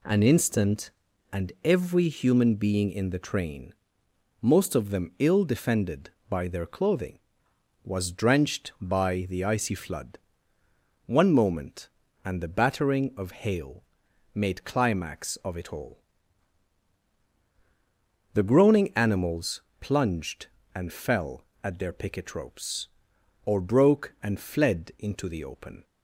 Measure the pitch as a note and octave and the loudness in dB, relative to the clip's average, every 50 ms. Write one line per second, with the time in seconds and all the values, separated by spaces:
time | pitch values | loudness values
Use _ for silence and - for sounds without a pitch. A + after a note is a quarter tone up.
0 | _ - G#2 G#2 G#2 A#2+ D#3 E3+ - - - A2 G2+ G2+ G#2 - - - _ _ | _ 2 2 4 6 6 6 4 4 2 2 2 2 2 0 -2 -6 -16 _ _
1 | _ _ _ _ _ _ - G2 F#2+ F#2 - _ - D3+ F3+ F#3 F3+ F3 F3+ F3+ | _ _ _ _ _ _ -6 -6 -6 -6 -8 _ 2 2 2 2 2 0 0 2
2 | F3 E3 C#3+ - - B2+ B2+ B2 A#2+ A#2 A2 G2+ G#2 G#2 G#2 G#2 G#2 G2+ - G2+ | 2 0 -2 0 2 4 4 6 4 4 2 2 0 2 2 2 0 0 -2 -4
3 | F#2+ F#2 F2 F2+ - - - G2+ F2+ D#2 C#2+ C2+ B1+ D#2+ - _ _ _ _ _ | -4 -4 -4 -6 -6 -4 -2 -2 -2 -2 -6 -12 -14 -18 -20 _ _ _ _ _
4 | _ _ _ _ _ _ _ _ - A2+ D3 F#3 F#3+ - - B2+ G#2 G2+ G2+ F#2+ | _ _ _ _ _ _ _ _ 2 4 4 4 4 2 0 -2 0 0 -2 -4
5 | F2 D#2+ _ _ C3+ D#3 F#3 G3+ G3 C3+ A#2+ - - B2 A#2 A2 G2 E2+ D#2 C#2+ | -4 -6 _ _ 2 4 4 2 2 0 -4 -4 0 0 0 0 0 -2 -6 -10
6 | C#2+ - _ _ _ _ G2 F2+ F2+ F2+ F2 F2 E2+ - - - F#3 G#3 G3 C3+ | -14 -20 _ _ _ _ -4 -4 -4 -4 -4 -6 -6 -8 -4 -2 -2 0 0 -2
7 | D#2+ C2+ - _ _ _ _ _ _ _ _ _ _ _ _ _ _ G#2 F#2+ F#2 | -4 -10 -12 _ _ _ _ _ _ _ _ _ _ _ _ _ _ -6 -4 -4
8 | F2+ F2 F2 - A2 A#2 C3 C#3+ D3 C#3+ - - - - _ _ G2+ F2+ F#2+ F#2+ | -4 -6 -4 0 2 4 4 4 2 0 -2 -10 -12 -16 _ _ -6 -2 0 0
9 | F#2+ F#2 F#2 F#2 F#2 F2+ F#2 F2+ F#2 G2+ A2 G#2 - - G2+ - - - F2 D2+ | 2 0 0 -2 -4 -4 -4 -4 -2 -2 -2 -2 -2 -6 -6 -8 -6 -10 -10 -10
10 | C2+ - - - _ _ _ _ _ _ _ _ _ _ _ _ _ _ _ _ | -10 -14 -20 -20 _ _ _ _ _ _ _ _ _ _ _ _ _ _ _ _
11 | _ - A2+ C#3+ F#3 G3+ D#3+ B2+ A2 F#2+ E2+ D2+ C#2 C#2 _ - - _ _ _ | _ 0 4 4 6 6 6 6 4 4 0 -4 -8 -12 _ -18 -20 _ _ _
12 | _ _ _ _ _ F#2+ F#2 F2 E2+ D#2+ F2 A2 A2+ C#3 - - D3+ C#3 C3+ C3+ | _ _ _ _ _ -6 -4 -4 -6 -4 0 0 0 0 0 0 -2 0 0 0
13 | C3+ C3 - - G2 F#2 - - - A2+ F#2+ E2+ D2 C2+ - - _ _ _ _ | -2 -4 -6 -8 -10 -10 -10 -6 -4 -4 -4 -4 -6 -10 -16 -20 _ _ _ _
14 | _ _ _ _ _ _ _ G#2 G#2 G2 F#2 - _ - - C3 B2 A#2+ G#2+ F#2+ | _ _ _ _ _ _ _ -2 -2 -2 -2 -4 _ -4 0 0 2 2 2 -2
15 | E2+ D#2 C#2 _ - - - - - F#2+ F2 F2 E2 - - D2+ C#2+ - - _ | -4 -8 -12 _ -10 -10 -10 -8 -8 -8 -8 -8 -10 -10 -12 -12 -12 -14 -18 _
16 | _ _ _ _ _ _ _ _ _ _ _ _ _ _ _ _ _ _ _ _ | _ _ _ _ _ _ _ _ _ _ _ _ _ _ _ _ _ _ _ _
17 | _ _ _ _ _ _ _ _ _ _ _ _ _ _ _ _ _ _ _ _ | _ _ _ _ _ _ _ _ _ _ _ _ _ _ _ _ _ _ _ _
18 | _ _ _ _ _ _ _ G#2+ G2+ F#2+ B2 E3 G3 G#3+ A3 G#3 G3+ - - A2 | _ _ _ _ _ _ _ 0 2 4 6 8 8 8 8 6 4 2 0 2
19 | A#2 A2 G#2 F#2+ F2+ E2+ E2 E2 E2+ - - - _ _ _ _ - - C3+ D3 | 2 2 2 2 0 -2 -2 -4 -6 -8 -10 -10 _ _ _ _ -4 0 0 2
20 | C#3 G#2 F2 E2 D#2 - - _ - _ _ _ _ _ _ F#2+ F2+ E2+ - - | 2 0 0 -2 -6 -8 -12 _ -18 _ _ _ _ _ _ -8 -8 -8 -10 -8
21 | - - B2+ G2+ E2 C2+ B1 - _ _ _ _ - G2+ F2+ F2 F#2+ F2 - _ | -2 0 0 0 -2 -6 -10 -14 _ _ _ _ -8 -8 -6 -4 -8 -8 -6 _
22 | - G2 - F#2+ F2+ - - E2 C2+ B1 _ - - - - - - _ _ _ | -8 -8 -8 -8 -12 -10 -12 -12 -12 -12 _ -14 -12 -10 -8 -10 -10 _ _ _
23 | _ _ _ _ _ _ _ _ _ G#2+ G#2 G2 F2+ F2+ A2 C3 C#3 C#3+ D3 D3 | _ _ _ _ _ _ _ _ _ -2 -2 -2 0 2 4 6 6 6 6 4
24 | - - _ _ - G#2+ G2+ - - - - D3+ D3+ B2+ F#2+ E2 E2 - - _ | -2 -16 _ _ -6 -6 -6 -6 -6 -6 0 2 2 2 2 -2 -6 -14 -16 _
25 | G#2+ G#2 G#2 - - F2+ E2 D#2+ C#2+ C2+ B1+ _ - - G1+ G1+ - _ _ _ | -8 -8 -8 -6 -8 -8 -8 -8 -10 -12 -14 _ -16 -18 -18 -18 -20 _ _ _